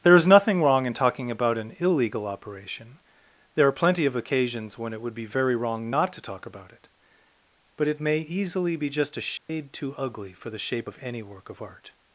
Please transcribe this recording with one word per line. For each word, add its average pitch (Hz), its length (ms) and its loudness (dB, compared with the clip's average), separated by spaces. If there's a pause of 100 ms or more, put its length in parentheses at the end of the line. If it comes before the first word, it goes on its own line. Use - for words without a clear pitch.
There 175 120 10
is 170 120 6
nothing 196 360 8
wrong 131 240 4
in 117 80 -4
talking 123 340 0
about 117 300 0
an 113 180 -10
illegal 127 480 0
operation; 104 720 -10 (560)
there 143 140 4
are 139 100 2
plenty 175 300 2
of 127 80 -2
occasions 120 600 -2
when 113 180 -8
it 110 80 -10
would 117 120 -6
be 113 140 -10
very 131 280 0
wrong 113 360 -4
not 160 240 0
to - 80 -12
talk - 260 -12
about 95 240 -16
it. - 160 -20 (880)
But 151 140 0
it 147 100 -2
may 151 200 0
easily 175 580 -2
be 143 120 -4
just 139 280 -2
a 120 40 -4
shade 156 520 -8
too 135 240 -6
ugly 113 340 -8
for 101 200 -12
the 107 80 -8
shape 117 300 -4
of 104 140 -12
any 120 220 -8
work 101 260 -18
of - 140 -14
art. 95 300 -16 (220)